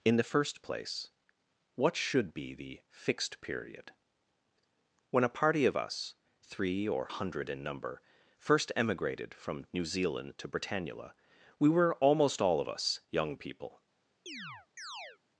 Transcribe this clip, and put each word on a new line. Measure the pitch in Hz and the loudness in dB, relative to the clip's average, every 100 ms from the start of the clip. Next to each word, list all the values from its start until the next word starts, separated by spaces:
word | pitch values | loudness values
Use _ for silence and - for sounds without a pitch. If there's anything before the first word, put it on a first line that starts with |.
In | 113 117 | 6 4
the | |
first | 113 147 147 - | 4 2 0 -6
place, | - 58 - - - _ _ _ _ _ _ | -8 -6 -6 -10 -12 _ _ _ _ _ _
what | - 147 | 2 2
should | - - 135 92 | 2 2 2 2
be | 151 131 | -6 -8
the | 131 135 131 _ | -10 -12 -14 _
Fixed | - - - - - | -6 -4 -2 -6 -8
Period? | - 65 117 - - _ _ _ _ _ _ _ _ _ _ _ _ | -8 -8 -8 -16 -18 _ _ _ _ _ _ _ _ _ _ _ _
When | 131 | 2
a | 123 | 2
party | - 151 147 | 4 2 6
of | 117 82 | 4 2
us, | 55 - - - _ _ | -4 -6 -10 -12 _ _
three | _ - 92 95 104 | _ -2 -2 0 0
or | 67 64 | -2 -4
hundred | - 95 76 69 | -4 -4 -4 -6
in | 69 | -6
number, | 71 69 62 62 _ _ _ _ | -6 -6 -8 -10 _ _ _ _
first | - 151 - | 2 2 2
emigrated | - 113 90 73 64 60 | 0 0 0 -2 -4 -10
from | - - 73 - | -10 -8 -8 -4
New | 90 | -4
Zealand | 82 92 90 64 69 - | -2 0 0 -2 -8 -12
to | - | -6
Britannula, | - - 101 80 57 60 - _ _ - _ | -6 -4 -4 -4 -8 -14 -18 _ _ -20 _
we | 147 | 4
were, | 165 170 | 6 4
almost | - 139 151 139 - | 6 6 6 4 4
all | 98 78 | 2 2
of | 64 | 0
us, | - - - _ | -4 -4 -4 _
young | 82 78 69 | 0 0 -4
people. | 69 62 67 - _ _ _ _ - - 1077 1017 _ - - 932 605 415 _ | -10 -12 -14 -14 _ _ _ _ -16 -14 -14 -16 _ -18 -14 -14 -14 -18 _